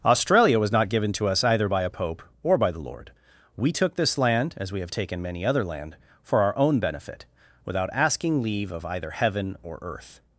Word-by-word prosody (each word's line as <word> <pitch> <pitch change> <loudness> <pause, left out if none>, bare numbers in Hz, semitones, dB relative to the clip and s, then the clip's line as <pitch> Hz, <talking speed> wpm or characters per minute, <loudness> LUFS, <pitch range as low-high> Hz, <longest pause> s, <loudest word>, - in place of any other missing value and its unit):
Australia - - +6
was 105 -2 0
not 110 -3 +3
given 105 -2 0
to 105 +2 -1
us 95 +2 +2
either 115 -4 +3
by 95 -2 0
a 90 - -2
Pope 80 -2 -7 0.2
or - - +3
by - - +2
the 85 - -12
Lord. 65 -6 -13 0.4
We 135 +8 0
took 185 -1 0
this 165 -4 +1
land, 125 +4 +1
as 95 0 -8
we 100 - -5
have 90 -1 -8
taken 90 -4 -5
many 90 +1 -7
other 135 +2 +2
land, 80 -4 -9 0.2
for - - +1
our 100 +5 +1
own 140 -1 +3
benefit, 75 -8 -6 0.4
without 95 0 -3
asking 155 +2 +1
leave 100 -4 -4
of 85 0 -9
either 90 -1 -6
heaven 100 -4 -2
or - - -12
earth. - - -13
100 Hz, 215 wpm, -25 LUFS, 90-120 Hz, 0.4 s, Australia